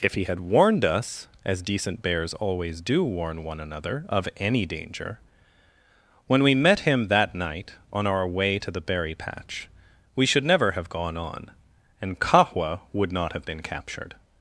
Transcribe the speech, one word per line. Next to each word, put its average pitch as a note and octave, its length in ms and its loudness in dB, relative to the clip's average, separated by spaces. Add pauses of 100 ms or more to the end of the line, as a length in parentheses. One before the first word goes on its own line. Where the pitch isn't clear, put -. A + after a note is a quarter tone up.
If G2 140 0
he G2 80 0
had F2+ 160 -2
warned D#3 440 4
us, F#2+ 440 -2 (180)
as F#2 160 0
decent F#2+ 400 -4
bears E2 320 -2
always F2 480 -4
do C3+ 220 2
warn E2 400 -4
one D#2 160 -8
another D#2 500 -8
of G2 180 0 (100)
any G#2+ 280 0
danger, - 540 -10 (1040)
when C3 160 4
we C#3 140 6
met E3 260 4
him B2+ 260 2
that G2+ 280 4
night F2 400 -6 (180)
on G2+ 140 0
our F#2+ 200 2
way F#2+ 320 0
to - 120 -8
the F2 100 -6
berry E2+ 320 -4
patch, - 560 -12 (460)
we C3 100 4
should C#3 200 2
never D3 280 4
have F2 160 -6
gone E2+ 300 -4
on, - 340 -8 (480)
and F#2+ 180 -6
Kahwa F2 640 4 (140)
would G2+ 180 0
not F2 220 -2
have - 140 -6
been D#2 160 -8
captured. - 520 -10 (260)